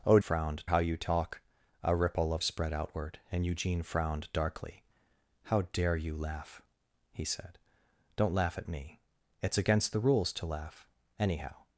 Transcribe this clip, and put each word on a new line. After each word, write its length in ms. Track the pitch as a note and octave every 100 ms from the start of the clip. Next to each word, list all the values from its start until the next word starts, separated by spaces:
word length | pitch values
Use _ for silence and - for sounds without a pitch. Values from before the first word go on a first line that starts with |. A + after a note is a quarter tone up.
Oh, 140 | - G#2+
frowned, 500 | - E2 D#2 D2+ -
how 120 | E2+
you 180 | E2+ D#2+
talk!" 440 | - E2+ D#2+ - _ _ _ _
A 140 | E2 F2
ripple 380 | F2 - D#2+
of 100 | D#2+
spread 320 | - - E2
outward, 460 | D#2 D#2+ - D#2 - _
and 140 | F2 F2
Eugene 360 | E2+ F#2 F2
frowned 500 | E2 E2+ D#2+ D#2 -
darkly. 520 | E2 D#2+ - - - _ _ _ _ _ _
"How 180 | - A2 F2+
dare 240 | - F2 E2
you 200 | D#2+ D#2
laugh?" 460 | D#2 D2+ - - _ _ _ _ _
he 120 | -
said. 340 | D#2 - F2 - _ _ _ _ _ -
"Don't 180 | G2+
laugh 240 | F#2 F2 F#2
at 100 | F2+
me. 320 | D#2+ C#2 - _ _ _ _
It's 160 | G2 -
against 340 | G2 G#2+ -
the 80 | A2
rules 320 | B2 C3 F2+
to 120 | - E2
laugh, 400 | D2+ D#2 - - _ _ -
anyhow. 460 | G2+ D#2 C#2+ - _